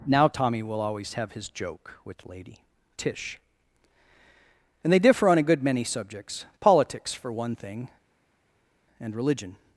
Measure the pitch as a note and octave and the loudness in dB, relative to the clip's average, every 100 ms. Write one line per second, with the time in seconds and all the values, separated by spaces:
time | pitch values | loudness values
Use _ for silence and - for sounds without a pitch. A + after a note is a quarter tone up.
0 | C3+ C#3 D3+ - B2+ A2+ A2 A2 G#2+ G#2+ | 4 4 4 4 -2 -2 -6 -6 -6 -6
1 | G2+ - G#2+ G#2+ G2+ - F2+ D#2+ - - | -10 -8 -8 -10 -14 -10 -12 -12 -20 -20
2 | - F2+ - F#2 F2+ - _ _ _ - | -18 -18 -18 -18 -18 -20 _ _ _ -8
3 | - - - - _ _ _ _ _ _ | -8 -6 -14 -16 _ _ _ _ _ _
4 | _ _ _ _ _ _ _ _ D#3 F#3 | _ _ _ _ _ _ _ _ 2 6
5 | A#3 B3 G3+ E3+ D3+ D#3 C3+ B2+ A#2 B2 | 6 6 4 4 4 2 2 -2 -4 -8
6 | G2+ G2+ - - - _ G#3 F3 B2 A#2 | -10 -14 -14 -16 -18 _ 6 6 4 -4
7 | - - B2+ A2+ A#2 A#2 G2+ A2 C3 _ | -12 -10 -10 -6 -6 -8 -10 -12 -14 _
8 | _ _ _ _ _ _ _ _ _ _ | _ _ _ _ _ _ _ _ _ _
9 | A#2 G#2+ C3+ C#3+ G2 F#2 _ | -10 -4 -2 -2 -6 -18 _